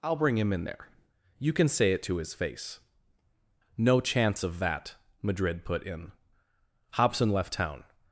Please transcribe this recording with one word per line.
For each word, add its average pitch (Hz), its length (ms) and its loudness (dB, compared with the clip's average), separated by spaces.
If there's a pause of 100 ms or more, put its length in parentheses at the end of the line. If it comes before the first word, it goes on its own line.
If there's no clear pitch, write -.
"I'll 160 120 0
bring 147 220 2
him 107 160 2
in 85 120 -2
there. - 260 -10 (480)
You 156 160 -2
can 160 140 4
say 101 260 4
it 92 100 -2
to 90 140 -2
his 80 160 -8
face." - 460 -8 (960)
"No 123 220 6
chance 113 440 2
of 85 160 -4
that," 82 360 -4 (260)
Madrid 90 440 -2
put 87 180 -4
in. 85 280 -12 (800)
"Hobson 120 400 2
left 95 220 -2
town. 76 320 -4 (280)